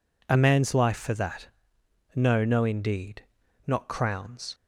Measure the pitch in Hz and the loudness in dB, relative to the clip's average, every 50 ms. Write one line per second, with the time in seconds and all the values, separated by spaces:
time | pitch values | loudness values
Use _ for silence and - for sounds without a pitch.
0 | _ _ _ _ _ - 131 131 131 135 139 139 135 - - 131 120 117 107 - | _ _ _ _ _ 0 2 4 6 6 6 4 2 2 2 2 2 2 0 -4
1 | - - 113 104 101 85 - - - - _ _ _ _ _ _ _ _ _ _ | -4 -6 -4 -4 -4 -6 -6 -12 -18 -20 _ _ _ _ _ _ _ _ _ _
2 | _ _ _ 127 127 127 117 110 110 113 120 117 117 113 107 107 104 107 104 95 | _ _ _ 0 2 4 4 4 2 2 2 2 2 0 -2 -2 -2 -2 -4 -4
3 | 95 104 104 - - _ _ _ _ _ _ _ _ - 131 - - - - - | -6 -10 -14 -18 -20 _ _ _ _ _ _ _ _ -4 -4 -4 -4 -8 -4 -2
4 | 127 110 101 95 95 107 123 127 - - - _ _ | -2 -2 -2 -4 -8 -12 -14 -14 -14 -14 -16 _ _